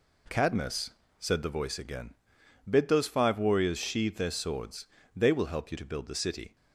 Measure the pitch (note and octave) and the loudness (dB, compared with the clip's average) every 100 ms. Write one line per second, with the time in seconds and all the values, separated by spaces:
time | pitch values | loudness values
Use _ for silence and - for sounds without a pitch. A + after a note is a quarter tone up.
0 | _ _ - - D3 A2 C2 - - _ | _ _ -6 0 2 0 -2 -6 -8 _
1 | _ _ - E2+ D#2 D2+ C#2 - B1 C2 | _ _ -2 0 0 -4 -4 -6 -8 -10
2 | A#1 - _ _ _ _ - C3 C#3 D#3 | -10 -18 _ _ _ _ 2 2 4 2
3 | C#3 C3+ A#2 G#2 G#2+ G2+ F#2 E2+ - A2+ | 2 2 2 4 4 4 4 0 -2 0
4 | A2 - F2 - F2 C2+ A1+ - - _ | 0 0 -2 -2 -4 -4 -6 -14 -18 _
5 | _ F#2+ A#2 D#3 E2 D#2+ - D#2 C#2 D2 | _ 2 4 4 0 -4 -6 -10 -6 -8
6 | B1+ C2 F#2 A#1+ A1+ _ _ | -6 -4 -4 -4 -12 _ _